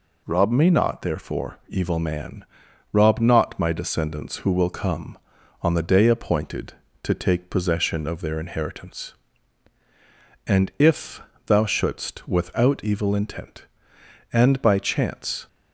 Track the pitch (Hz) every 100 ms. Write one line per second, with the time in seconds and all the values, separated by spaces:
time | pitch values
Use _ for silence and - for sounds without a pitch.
0 | _ _ - 87 101 120 170 151 87 -
1 | 90 - - 73 - - _ 92 87 82
2 | 80 78 69 98 - _ _ _ _ 104
3 | 107 113 117 120 - - 85 82 82 -
4 | 78 76 73 - 101 90 90 - 98 85
5 | 98 - _ _ _ _ 87 85 85 95
6 | 113 117 - 80 78 62 58 - _ _
7 | - 95 - 90 - 98 87 82 - 80
8 | 76 82 80 80 82 82 76 - 95 -
9 | - _ _ _ _ _ _ _ _ _
10 | _ _ _ _ - 95 95 _ 151 151
11 | - - - _ - 107 110 - 80 -
12 | - - - 90 - - 127 131 107 104
13 | 104 104 104 - 110 - - _ _ _
14 | - - _ 117 127 135 113 98 - -
15 | 110 - - - - _ _